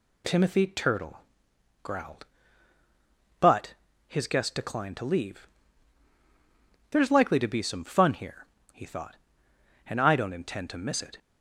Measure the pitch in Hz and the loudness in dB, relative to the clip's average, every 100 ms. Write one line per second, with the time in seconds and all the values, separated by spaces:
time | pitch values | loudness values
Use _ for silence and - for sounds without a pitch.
0 | _ _ - 175 180 196 190 - 139 104 | _ _ 0 2 4 2 0 0 0 0
1 | 82 - _ _ _ _ _ _ - 95 | -6 -14 _ _ _ _ _ _ -8 -8
2 | 78 73 - _ _ _ _ _ _ _ | -10 -18 -20 _ _ _ _ _ _ _
3 | _ _ _ _ 175 107 - - _ _ | _ _ _ _ 4 4 -2 -20 _ _
4 | _ 151 - 139 - - - 120 98 90 | _ -6 -2 -2 -2 -6 -6 -8 -8 -8
5 | 120 175 101 - - _ _ _ _ _ | -2 -2 -2 -10 -20 _ _ _ _ _
6 | _ _ _ _ _ _ _ _ _ 302 | _ _ _ _ _ _ _ _ _ 0
7 | 262 277 254 147 120 117 - 90 85 - | 4 4 4 2 0 -2 -4 -8 -2 4
8 | 180 98 87 - - _ _ - 92 87 | 4 2 -10 -14 -20 _ _ -18 -12 -10
9 | - - _ _ _ _ _ _ - 113 | -12 -18 _ _ _ _ _ _ -8 2
10 | 139 143 101 87 85 - 90 87 107 - | 2 2 0 -6 -10 -10 -10 -8 -6 -8
11 | - - _ _ | -10 -20 _ _